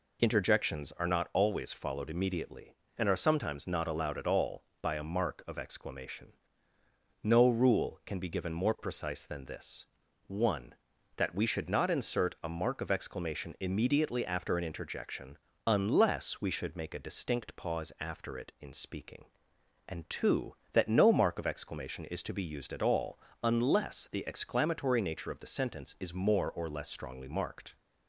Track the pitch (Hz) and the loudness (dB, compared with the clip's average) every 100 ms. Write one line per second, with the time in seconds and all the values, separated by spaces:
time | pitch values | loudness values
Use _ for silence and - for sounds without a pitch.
0 | _ _ 117 113 95 107 - 78 73 - | _ _ 4 4 4 2 2 -4 -6 -4
1 | 87 87 85 90 104 87 64 - 73 69 | 0 0 2 2 2 2 -6 -6 -4 -4
2 | 71 82 95 90 - 64 - _ _ - | -4 0 0 0 -4 -10 -16 _ _ -2
3 | 104 92 156 156 101 73 - 85 82 80 | 2 4 4 2 0 -4 -2 0 0 0
4 | 78 71 82 95 64 50 _ _ 80 76 | -2 0 2 2 2 -4 _ _ -4 -2
5 | 78 87 85 - - 76 69 - - 67 | 0 0 0 -2 -10 -8 -8 -8 -8 -10
6 | 64 - 57 _ _ _ _ _ _ _ | -10 -12 -14 _ _ _ _ _ _ _
7 | _ _ 107 117 127 117 127 101 69 - | _ _ 4 8 8 8 6 6 2 -4
8 | - 98 87 87 85 85 98 110 101 - | -6 -4 -2 -2 -2 2 2 2 -4 -4
9 | 78 73 - 73 65 64 - - - _ | -4 -6 -6 -8 -8 -8 -6 -8 -10 _
10 | _ _ - 98 110 73 58 - _ _ | _ _ -8 2 2 2 -6 -20 _ _
11 | _ - 95 87 110 - 80 104 180 160 | _ -2 -2 2 0 0 0 0 2 0
12 | - 104 90 - 82 85 101 135 95 95 | 0 0 0 -2 -6 -2 -2 -2 -2 -2
13 | - 95 85 78 85 - 92 98 120 143 | -2 -4 -4 -4 -8 -4 -2 2 4 2
14 | 156 120 - 90 - 87 85 82 82 69 | 2 -2 -2 -4 0 0 0 -4 -8 -8
15 | - - 67 73 _ _ - 101 98 147 | -8 -10 -12 -16 _ _ 2 4 4 4
16 | 220 71 - - 98 - 87 82 80 82 | 2 2 -4 -2 -2 -2 -4 -6 -6 -8
17 | 71 - - 120 - - 90 82 80 - | -6 -4 0 -2 -2 -8 -4 -4 -4 -6
18 | 80 82 - 65 58 _ 69 - - 76 | -8 -6 -8 -8 -10 _ -10 -8 -6 -8
19 | - - - _ _ _ _ _ - 87 | -10 -18 -20 _ _ _ _ _ -8 -8
20 | 82 - 220 98 55 - _ 113 110 113 | -6 0 4 4 0 -14 _ 2 4 6
21 | 208 160 92 - 80 78 - 78 67 - | 6 6 4 2 -4 -4 -8 -6 -6 -8
22 | 80 87 - 98 85 73 - 73 113 98 | -6 -4 -2 -4 -4 -4 -6 -2 2 2
23 | 53 - - - 117 117 123 196 196 - | -2 -10 -20 -4 0 2 4 2 0 -6
24 | - 101 - - - 123 156 156 139 123 | -4 -4 -4 -4 0 0 0 0 0 2
25 | 90 78 - 71 - - 131 82 71 - | 0 -4 -6 -6 -4 -2 -2 -4 -10 -8
26 | 90 90 101 101 80 - 82 73 76 - | -6 0 4 4 2 -2 -4 -4 -6 -6
27 | 65 65 67 85 85 - - - _ _ | -8 -8 -4 -2 -4 -6 -18 -20 _ _